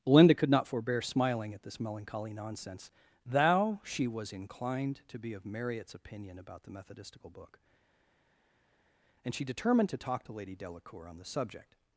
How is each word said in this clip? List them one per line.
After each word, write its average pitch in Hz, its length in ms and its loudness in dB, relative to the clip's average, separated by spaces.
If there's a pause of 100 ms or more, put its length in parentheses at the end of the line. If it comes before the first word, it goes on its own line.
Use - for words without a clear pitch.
Belinda 156 300 12
could 151 160 2
not 135 180 4
forbear 120 340 -2
smiling 120 520 0
at 104 100 -14
this - 160 -14
melancholy 107 540 -8
nonsense; 104 580 -12 (340)
thou 180 580 2
she - 240 -2
was 110 260 -6
inclined 127 760 -6
to 123 120 -12
be 113 140 -8
of 98 120 -12
Marriott's 113 480 -8
opinion 101 460 -14
about 92 240 -16
the - 80 -18
methodistical 98 580 -16
book, 90 300 -20 (1600)
and 123 100 -6
she 143 100 -6
determined 214 460 2
to 127 80 -6
talk - 280 -6
to - 100 -16
Lady 98 220 -10
Delacour 87 520 -14
on 82 120 -16
the 95 60 -18
subject. 110 520 -8 (200)